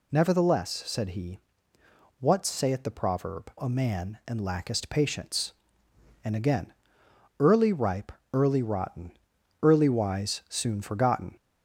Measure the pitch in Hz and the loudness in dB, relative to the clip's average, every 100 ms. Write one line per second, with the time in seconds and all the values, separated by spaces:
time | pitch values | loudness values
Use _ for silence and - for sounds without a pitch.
0 | _ 147 170 180 175 143 - - - - | _ 2 4 4 4 2 -2 -8 -8 -6
1 | 98 92 87 95 _ _ _ _ _ _ | -6 -6 -10 -12 _ _ _ _ _ _
2 | _ _ 127 190 - - 131 131 - - | _ _ 0 0 0 -2 -2 0 -6 -4
3 | 101 90 90 90 - - 131 123 127 95 | -2 -2 -6 -10 -14 -8 -4 -2 -2 -2
4 | 92 110 - 117 95 92 - 113 - 151 | -6 -10 -8 -6 -4 -4 -6 -8 -4 -2
5 | 147 - - - - _ _ _ _ _ | -2 -4 -8 -8 -8 _ _ _ _ _
6 | - _ 117 107 131 113 - _ _ _ | -20 _ -6 -2 0 0 -4 _ _ _
7 | _ _ _ _ 147 226 220 170 107 92 | _ _ _ _ 4 6 4 2 -2 -2
8 | - - _ 131 139 139 110 101 92 - | -8 -20 _ 0 2 2 0 -2 -4 -8
9 | 85 _ _ _ _ _ 156 156 147 120 | -16 _ _ _ _ _ 6 6 6 2
10 | 101 95 104 - _ - 120 104 - 104 | 0 -2 -4 -8 _ -6 -4 -4 -4 0
11 | 127 - - - _ _ | 2 2 -6 -14 _ _